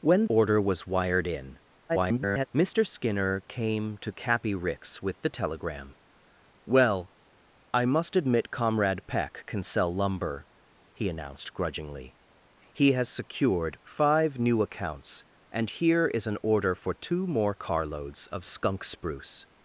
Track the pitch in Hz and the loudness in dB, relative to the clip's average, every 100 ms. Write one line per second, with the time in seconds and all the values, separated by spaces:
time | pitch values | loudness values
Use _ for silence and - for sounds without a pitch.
0 | 147 185 220 110 104 107 98 90 - 92 | 6 4 6 4 6 4 4 0 0 0
1 | 92 90 87 78 67 - _ _ - 165 | 4 2 2 -4 -8 -16 _ _ -2 0
2 | 92 120 101 101 135 131 185 - 214 - | 2 0 0 -2 0 0 2 2 0 0
3 | 117 101 95 95 - - 110 107 107 104 | -2 0 0 -2 -4 -4 -2 0 -2 -6
4 | - - - 117 113 98 87 73 - - | -10 -6 0 0 0 -2 -2 -4 -10 -6
5 | 98 - - - 90 76 85 73 69 - | -6 -4 -6 -4 -4 -4 -6 -8 -14 -20
6 | _ _ _ _ _ _ - 131 120 95 | _ _ _ _ _ _ 2 4 6 2
7 | 90 _ _ _ _ _ _ 123 123 151 | -4 _ _ _ _ _ _ 0 2 2
8 | 170 185 135 117 - - 117 110 98 92 | 2 0 2 2 0 -2 0 2 2 0
9 | - 117 71 - - 104 90 110 87 92 | -2 -2 -2 -8 -6 -4 -2 0 0 2
10 | 98 95 85 69 - _ _ _ _ - | 0 0 -4 -6 -12 _ _ _ _ -6
11 | 98 80 71 69 - - 85 78 76 71 | -4 -4 -8 -10 -10 -4 -4 -4 -10 -10
12 | 65 _ _ _ _ _ _ - 139 127 | -14 _ _ _ _ _ _ 2 2 4
13 | 123 - - - 135 90 82 - - - | -2 -4 -8 0 2 2 -2 -6 -18 0
14 | 147 156 160 131 120 117 101 - 87 71 | 2 4 2 0 0 2 0 -2 -6 -6
15 | - - - _ _ - 110 - 165 165 | -6 -8 -10 _ _ -4 -4 2 2 4
16 | 165 110 110 104 110 107 95 90 92 - | 2 0 -2 -2 2 2 2 0 -4 -4
17 | - 175 185 131 104 98 - 82 78 76 | -2 -2 0 0 0 -2 -2 0 0 -4
18 | 71 69 - - - - 104 98 - - | -6 -8 -8 -6 -6 -2 -2 -2 -6 -6
19 | 85 69 - - - _ | -6 -6 -8 -10 -12 _